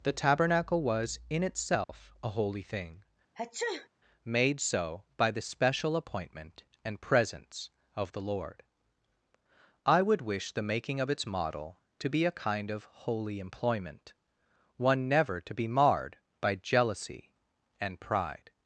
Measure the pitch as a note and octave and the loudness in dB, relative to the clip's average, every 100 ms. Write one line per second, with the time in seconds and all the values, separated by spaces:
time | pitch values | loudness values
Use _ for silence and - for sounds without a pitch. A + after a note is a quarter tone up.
0 | C#3+ C#3 D3 C#3+ E3 E3+ E3+ E3+ C3+ A2 | 0 2 4 6 6 4 2 0 2 0
1 | A2+ - - D#3 F#3 - - D#3 - - | 0 -6 -4 -2 -2 -4 0 0 0 -10
2 | - - A#2+ G#2 G2+ G2+ F#2 G#2 E2+ E2+ | -20 -8 -4 0 0 -2 -6 -6 -8 -14
3 | - _ _ - A#3 - A#4 D#4+ - _ | -20 _ _ -10 -10 -4 -4 -4 -10 _
4 | _ _ A#2 A#2 C3 C#3+ - G2+ E2+ E2+ | _ _ -4 2 2 0 -2 -2 -2 -8
5 | _ - A2+ A2 - - B2+ C3+ D#3 D#3+ | _ 0 0 0 -10 0 0 2 -2 -4
6 | - G2+ F2 D2+ D#2 - _ _ A2+ G#2 | -4 -10 -8 -14 -16 -20 _ _ -10 -10
7 | - C3 A2 - - - - _ _ - | 4 4 4 -4 -14 -14 -14 _ _ -6
8 | F#2+ G#2 G2 G2+ D#2 - _ _ _ _ | -6 -4 -4 -4 -4 -12 _ _ _ _
9 | _ _ _ _ _ _ _ _ - E3 | _ _ _ _ _ _ _ _ 4 4
10 | G3 G#3 A2+ G2 - - G#2+ A2+ - C3+ | 4 2 0 -4 -2 -4 -2 -2 -2 -4
11 | C3 C#3+ A2+ F#2+ D#2+ D2+ D#2 - _ _ | -2 -4 -4 -2 -2 -4 -12 -14 _ _
12 | C#3 D3+ E3+ - A2 G#2 G#2 G#2+ - - | -2 0 0 -2 -4 -4 -4 -8 -10 -10
13 | - A2+ G#2+ G2+ F#2 - A#2+ A2 E2+ C#2+ | -4 -2 -4 -6 -10 -2 0 0 -6 -14
14 | - _ _ _ _ _ _ - B2+ C3+ | -20 _ _ _ _ _ _ 0 2 2
15 | C3 C#3+ D3 F2+ - G#2 A2+ B2+ C#3 E2 | 4 2 2 -2 -6 -4 0 4 6 4
16 | C2 - _ _ G#2 G2 - B2 A#2+ G2+ | -2 -12 _ _ -2 -2 2 4 4 -2
17 | - - _ _ _ _ _ _ G2 F2 | -10 -14 _ _ _ _ _ _ -6 -6
18 | - G#2 E2+ - - _ | 0 0 0 -8 -18 _